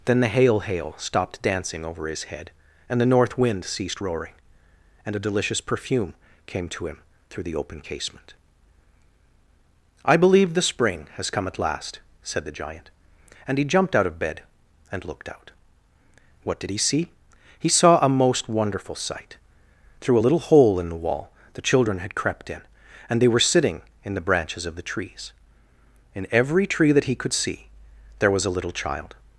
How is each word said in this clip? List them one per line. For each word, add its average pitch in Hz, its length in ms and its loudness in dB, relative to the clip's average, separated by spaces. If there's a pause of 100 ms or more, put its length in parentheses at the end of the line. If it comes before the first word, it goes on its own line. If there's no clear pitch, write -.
Then 123 140 2
the 123 80 2
Hail 117 340 4
Hail 82 360 -6
stopped - 440 -4
dancing 92 440 -4
over 80 220 -8
his 78 160 -8
head, - 280 -14 (380)
and 120 100 0
the 120 60 4
North 123 320 4
Wind 110 280 0
ceased - 360 -8
roaring, 82 340 -6 (720)
and 104 100 -6
a 104 100 -6
delicious 104 360 -2
perfume 113 520 -4 (340)
came 87 220 -6
to - 180 -10
him 73 120 -12 (300)
through - 140 -12
the 85 120 -8
open 71 260 -8
casement. - 560 -12 (1700)
"I 147 120 6
believe 185 360 6
the 175 100 0
Spring 87 520 -2
has - 160 -8
come 95 160 -2
at - 120 -8
last," 78 420 -4 (220)
said - 220 -6
the 78 80 -10
Giant; 76 380 -12 (580)
and 135 80 -2
he 143 80 0
jumped 180 320 2
out 98 100 4
of 82 120 -6
bed 80 240 -6 (500)
and 95 100 -6
looked - 280 -12
out. - 220 -18 (880)
What - 180 -6
did 90 80 -8
he 101 100 -6
see? 165 300 -2 (500)
He 165 120 -2
saw 170 280 8
a 139 100 4
most 127 400 2
wonderful 104 460 -2
sight. - 440 -12 (640)
Through 123 160 4
a 110 80 4
little 147 160 4
hole 113 400 6
in 85 80 -6
the 82 80 -8
wall 78 340 -6 (220)
the - 100 -12
children 107 360 2
had - 160 -10
crept - 360 -4
in, 80 120 -12 (460)
and 117 140 2
they 123 60 8
were 117 100 4
sitting 117 420 2 (220)
in 101 120 -6
the 92 60 -4
branches 85 460 -2
of 80 80 -8
the 87 80 -12
trees. - 480 -10 (840)
In 98 180 -8
every 147 340 2
tree 156 240 2
that 143 140 4
he 127 100 -2
could - 180 -6
see - 360 -6 (500)
there 104 120 4
was 98 140 0
a 98 60 0
little 90 220 -4
child. 76 420 -8 (240)